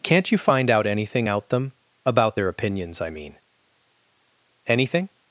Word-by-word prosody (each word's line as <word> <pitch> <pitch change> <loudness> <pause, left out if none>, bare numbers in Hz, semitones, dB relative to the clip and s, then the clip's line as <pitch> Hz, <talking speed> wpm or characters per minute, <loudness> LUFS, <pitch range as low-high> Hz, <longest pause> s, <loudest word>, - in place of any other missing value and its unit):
"Can't 185 +6 +3
you 220 - +5
find 130 -8 +2
out 105 -3 +4
anything 105 +2 -1
out 100 0 -3
them? 130 +2 -1 0.3
About 115 -4 +3
their 100 -2 0
opinions, 90 -4 -4
I - - -4
mean." 75 -2 -14 1.3
"Anything? 130 +10 +1
110 Hz, 145 wpm, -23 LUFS, 100-130 Hz, 1.3 s, you